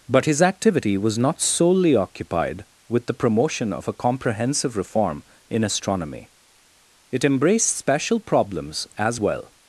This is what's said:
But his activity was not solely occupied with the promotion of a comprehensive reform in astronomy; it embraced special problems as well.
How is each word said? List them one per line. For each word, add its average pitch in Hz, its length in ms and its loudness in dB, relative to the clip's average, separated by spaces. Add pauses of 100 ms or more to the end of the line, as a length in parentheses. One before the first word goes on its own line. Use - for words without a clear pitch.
But 127 180 4
his 151 160 2
activity 175 560 2
was 104 200 0
not 131 220 0
solely 175 560 2
occupied 85 680 -2 (240)
with 117 160 -2
the - 80 -4
promotion 120 580 0
of 69 160 -6
a 107 60 -6
comprehensive 123 800 -2
reform 92 480 -2 (260)
in 113 140 0
astronomy; 90 680 -4 (800)
it 131 120 -2
embraced 151 540 2
special 156 420 0
problems 98 680 -2 (100)
as 113 240 -2
well. 85 320 -2 (160)